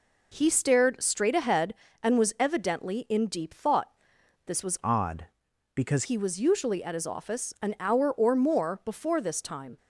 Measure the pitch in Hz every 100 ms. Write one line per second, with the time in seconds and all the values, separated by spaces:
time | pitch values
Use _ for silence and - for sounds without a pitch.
0 | _ _ _ - 311 - 269 247 254 -
1 | - - 214 330 254 170 175 - _ _
2 | 226 247 214 - 269 330 180 170 185 214
3 | - 214 220 175 160 - 294 190 - _
4 | _ _ _ _ - 170 185 - 107 117
5 | 90 82 82 _ _ _ _ - 127 143
6 | - 226 196 175 269 403 247 190 175 165
7 | 160 87 - 240 - - 208 202 185 247
8 | 285 - 226 262 262 196 160 190 - -
9 | 311 330 185 151 - 147 135 -